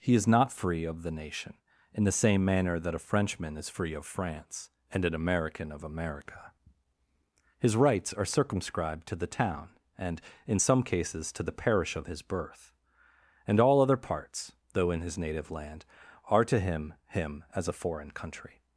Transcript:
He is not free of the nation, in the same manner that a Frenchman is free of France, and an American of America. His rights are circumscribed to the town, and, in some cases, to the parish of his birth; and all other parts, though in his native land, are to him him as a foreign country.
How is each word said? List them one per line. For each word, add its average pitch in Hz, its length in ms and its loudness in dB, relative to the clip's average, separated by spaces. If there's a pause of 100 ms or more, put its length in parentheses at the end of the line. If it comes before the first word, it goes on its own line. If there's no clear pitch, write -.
He 123 120 6
is 104 120 4
not 117 240 6
free 85 320 -2
of 82 200 -6
the 85 80 -6
nation, 78 420 -10 (400)
in 107 120 2
the 95 140 2
same 101 240 4
manner 92 360 2
that 82 160 -4
a - 120 -8
Frenchman 92 480 0
is 76 140 -10
free 82 240 -4
of 73 100 -8
France, - 680 -8 (180)
and 95 160 0
an 85 80 2
American 80 580 -2
of 73 120 -12
America. 78 720 -10 (1040)
His 110 160 2
rights 120 360 4
are 101 140 -2
circumscribed 82 840 -2
to 104 60 -4
the 85 120 -4
town, 85 420 -4 (260)
and, 87 240 -6 (280)
in 104 120 2
some 131 260 4
cases, 80 500 -4
to - 80 -8
the - 180 -6
parish 98 360 0
of 73 100 -8
his 78 160 -10
birth; - 500 -8 (720)
and 104 140 4
all 135 220 8
other 135 160 6
parts, - 560 -8 (200)
though 87 200 2
in 82 80 0
his 87 180 -6
native 78 320 -4
land, 78 340 -12 (440)
are 107 160 6
to 117 160 2
him 80 340 -2 (140)
him 76 360 -4 (120)
as 85 100 -2
a 87 120 -4
foreign 78 340 -6
country. - 480 -14 (160)